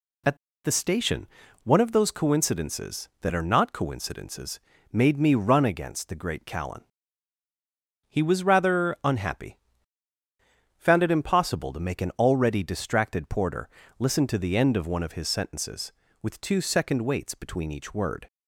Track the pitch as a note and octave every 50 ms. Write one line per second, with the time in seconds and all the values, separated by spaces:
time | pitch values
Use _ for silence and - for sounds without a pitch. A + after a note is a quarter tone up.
0 | _ _ _ _ _ C#3+ C#3 _ _ _ _ _ _ D#3 - - - - F3+ A#3+
1 | - - - A#1 F#2+ _ - - - - _ _ _ G#2+ C#3 F#3+ A#3+ A3+ A3+ A3
2 | G#3+ G3+ - - E3 D3 D3 D3+ D#3 - A2 D#2+ D#2 D2 - - - G1+ - -
3 | - _ _ _ - - E2 E2+ E2 E2+ A2 C#3+ A3+ - - - F#2+ C#2+ C2+ B1
4 | - - - - - - - - C2 - - - _ _ _ _ _ _ - G#2+
5 | A#2+ D3 D3+ C#3 D3+ D3+ C#3 A2+ F#2+ G#2 C3 D3 C#3 A#2 E2+ - C#2 A#1+ A1+ -
6 | - - F2 D2+ - F2 D#2 C#2+ _ - - E2+ D2 B1 G1+ - _ _ _ _
7 | _ _ _ _ _ _ _ _ _ _ _ _ _ _ _ _ _ _ _ _
8 | _ _ _ D3 D#3 D#3+ F#3 F#3 F3+ F#3+ F#3+ F#3 F3+ F#3 F3+ F3+ F3 F3 - _
9 | - C#3 C3+ A2+ F#2 E2+ C#2+ _ - - - _ _ _ _ _ _ _ _ _
10 | _ _ _ _ _ _ _ _ _ _ _ _ _ _ _ _ - F3 E3+ E3+
11 | F3 E3 E3+ D#3 D3 - F#3 F3+ F3 - - D#2+ - C2+ C2+ D#2 E2+ F2+ F2+ -
12 | F#2+ F2+ - - A#2 B2+ C3+ C3 B2 A#2 G#2+ G#2 F2+ - F2+ - - - - A2
13 | A2 - - F2+ D2 _ - G#2+ F#2+ E2+ C2+ A1+ A#1 _ _ - - - _ _
14 | A#2 C3+ - E3 C#3+ A#2+ A#2 G2+ F#2 F2+ F#2 A2 C3 C#3 A#2 G2 D#2 E2 F2 E2+
15 | E2+ E2 - F2+ D#2+ - - G#2+ G2 - - - - - - - - - _ _
16 | _ _ _ _ - A2 - - - - G3 F#3+ - - - F3 D#3 - C#3+ B2
17 | A2 B2+ C#3+ - - - - _ - - - F2+ D#2+ D#2 D2+ C#2+ - - - G#2
18 | G2 D#2 G1+ G1+ - - _ _ _